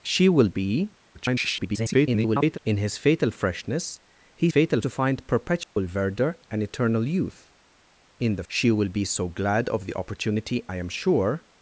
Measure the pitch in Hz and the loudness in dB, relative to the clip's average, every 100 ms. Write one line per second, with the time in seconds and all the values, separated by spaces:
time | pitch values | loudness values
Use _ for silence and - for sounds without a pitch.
0 | - - 185 165 104 98 95 120 208 _ | -4 2 6 6 4 2 -2 0 -2 _
1 | _ - - 127 - - 92 101 113 - | _ -8 -4 -2 -2 -6 -4 -4 2 2
2 | 143 110 110 113 151 - - 101 104 - | 4 2 2 2 2 0 -2 0 -2 0
3 | 143 160 127 - 95 90 - 143 - - | 0 2 0 0 -2 -2 -4 -6 -6 -14
4 | _ _ _ - 170 143 160 127 127 - | _ _ _ -2 2 2 2 0 0 0
5 | 131 135 - - - 170 - 104 92 98 | 0 -2 0 -2 0 -4 -2 -4 -2 0
6 | 98 98 143 175 _ 107 104 - 117 113 | -2 0 -2 -2 _ -4 -4 0 0 2
7 | 120 180 123 - - _ _ _ _ _ | 0 -2 -2 -6 -20 _ _ _ _ _
8 | _ _ 120 92 87 - 123 107 101 101 | _ _ -2 -2 -4 0 2 2 0 -2
9 | 98 - 90 85 101 107 110 110 95 - | -2 -2 -4 -2 0 0 0 -4 -4 -8
10 | - 104 113 107 - 123 - 92 87 - | -8 -6 -2 -2 -2 -6 -4 -6 -6 -2
11 | 190 147 98 151 _ _ | 0 2 2 -2 _ _